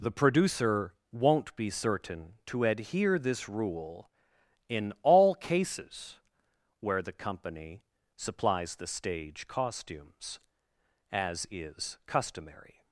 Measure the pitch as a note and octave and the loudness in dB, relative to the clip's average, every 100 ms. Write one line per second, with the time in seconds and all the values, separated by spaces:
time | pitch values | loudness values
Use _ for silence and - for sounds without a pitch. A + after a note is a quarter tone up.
0 | A2 - C#3 C3+ F#3 - A#2 G#2 F#2+ _ | -4 4 6 6 4 2 2 2 -2 _
1 | _ A#2 C3+ D#3 - - G#2+ - A2+ F#2+ | _ 2 4 4 0 -6 -4 -2 -2 -2
2 | - E2 E2 G2 - B2 A#2 G#2+ G#2+ F3+ | -4 -12 -12 -18 -8 0 2 2 -2 0
3 | G3+ F3+ B2+ B2 - G#2 G#2+ E2 D#2+ E2+ | 2 2 0 -4 -4 -4 -2 -4 -8 -12
4 | - _ _ _ _ _ _ A2+ G#2 - | -18 _ _ _ _ _ _ -4 -4 0
5 | C#3+ F3+ G3 F3+ - F3 F#3+ - - - | 8 8 8 4 -2 0 0 -6 -12 -16
6 | - - _ _ _ _ _ _ G#2 F#2+ | -18 -20 _ _ _ _ _ _ -2 -2
7 | F#2 - G#2+ F#2 F2+ D#2+ D#2+ F#2 _ _ | -2 -8 -8 -6 -8 -10 -12 -16 _ _
8 | _ - - - A2+ F#2 E2+ - F2 - | _ -10 -10 0 2 2 -4 -8 -10 -6
9 | G2 E2 D2+ D2 - - B2+ - - D#2 | -6 -6 -8 -14 -8 -4 -4 -6 -12 -14
10 | D2 _ - - _ _ _ _ _ _ | -14 _ -16 -16 _ _ _ _ _ _
11 | _ G2+ F#2 E2+ - F#2+ D#2 - - - | _ -2 -2 -4 -8 -10 -10 -10 -12 -12
12 | - C#3+ - - D#2 - - _ _ | -2 -2 -2 -10 -14 -18 -20 _ _